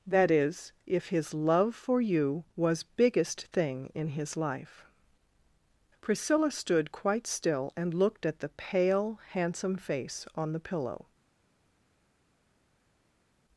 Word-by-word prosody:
That 190 -2 +6
is, 150 +2 +2
if 175 -1 -1
his 160 -5 -1
love 165 +9 +3
for 250 -1 +1
you 165 -7 +1
was 165 -1 +1
biggest 235 -4 +2
thing 135 -7 -1
in 155 0 -4
his 150 0 -5
life?" 160 -2 -5 1.2
Priscilla 300 +8 +2
stood 160 - +1
quite 210 +3 -1
still 140 -5 -1
and 170 0 -2
looked 195 +3 +1
at 155 0 -1
the 145 - -6
pale, 195 +7 +1
handsome 185 0 -1
face 185 - -5
on 160 0 -3
the 160 - -3
pillow. 160 -8 -6
170 Hz, 120 wpm, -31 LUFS, 155-195 Hz, 1.2 s, That